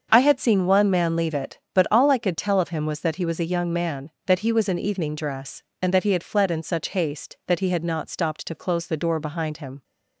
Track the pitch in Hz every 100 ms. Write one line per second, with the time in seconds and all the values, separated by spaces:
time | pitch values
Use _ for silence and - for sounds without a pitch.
0 | _ 233 277 285 - 196 180 196 208 185
1 | 170 165 165 147 135 - _ 190 180 233
2 | 285 262 196 165 208 196 170 160 151 151
3 | 165 160 170 165 165 175 175 170 175 139
4 | 143 _ - 185 226 226 202 175 202 196
5 | 151 151 151 135 135 - _ _ 180 185
6 | 202 185 - 208 190 160 - 165 - 190
7 | 156 147 - - - 175 185 175 165 160
8 | - - 160 - - 160 - 170 - 151
9 | 170 160 151 160 156 151 139 135 _ _
10 | _ _